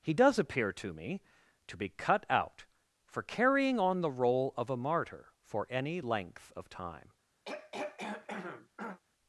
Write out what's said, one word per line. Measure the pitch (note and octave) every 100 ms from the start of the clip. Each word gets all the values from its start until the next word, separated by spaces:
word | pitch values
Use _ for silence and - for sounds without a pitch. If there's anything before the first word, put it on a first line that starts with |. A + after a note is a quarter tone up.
He | -
does | D#3 C4+ A3+
appear | E3+ C3+ G#2
to | - G2
me | D#2 F2+ F#3+ _ _ _ _ -
to | F2
be | G2
cut | - - G#3 -
out | B2 E2+ - - _ _ _
for | _ -
carrying | - - B3+ C#4 C4+ B3
on | F#3 F#3
the | E3
role | B2+ B2 B2+ C3 -
of | B2
a | B2
martyr | C3 E3 B2 D2+ - _
for | _ G#2+ F#2
any | B2+ C#3+ F3
length | B2+ A2 F2 - -
of | - -
time." | - F2 D#2 - _ _ _ - D4+ - - - - G#3+ G#3 - G#3+ F3+ B2 - - A3 F#3+ _ _